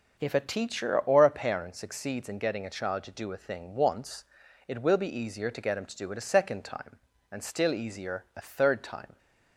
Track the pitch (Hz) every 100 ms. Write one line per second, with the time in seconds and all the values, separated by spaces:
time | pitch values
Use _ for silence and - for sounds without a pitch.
0 | _ _ 143 143 - 214 233 - 120 -
1 | - 139 147 - 127 95 87 - - -
2 | 143 127 110 101 110 104 95 - 107 98
3 | - 92 107 92 - 90 87 107 143 90
4 | 139 - - _ - - - 120 139 190
5 | 196 120 113 101 110 117 107 98 95 -
6 | 95 104 - 196 190 101 - - - -
7 | _ _ _ 101 - - 165 113 113 98
8 | 92 92 _ - - - 139 127 - -
9 | - - _ _ _